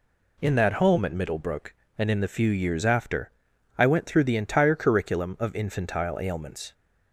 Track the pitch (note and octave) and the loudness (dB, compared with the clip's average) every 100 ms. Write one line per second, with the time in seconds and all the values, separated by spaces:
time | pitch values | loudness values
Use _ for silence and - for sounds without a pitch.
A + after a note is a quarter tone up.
0 | _ _ _ _ D3 B2+ G#2 G2+ F#3+ F3 | _ _ _ _ 0 2 2 4 4 4
1 | F#2 F2+ F2 D#2+ E2+ D2+ - _ _ - | 0 -2 -4 -4 -4 -6 -10 _ _ -4
2 | G#2+ G#2 G2 - A2+ G2 F2+ E2 A2 A#2+ | -2 0 -2 0 0 2 0 0 0 0
3 | - C#2+ - _ _ _ _ - C3 E3 | -2 -8 -8 _ _ _ _ 2 2 2
4 | - D#3+ C3 A2+ G#2 D3+ D3 D#3 - G#2+ | 2 2 2 0 0 2 2 2 2 2
5 | - E2+ F2 F#2 A2+ - G#2 G2+ E2+ E2+ | 2 -4 -4 -4 -6 -4 -6 -6 -6 -4
6 | F2 C2+ F#2 E2+ D2 - - _ _ _ | -4 -4 -6 -6 -10 -14 -18 _ _ _
7 | _ | _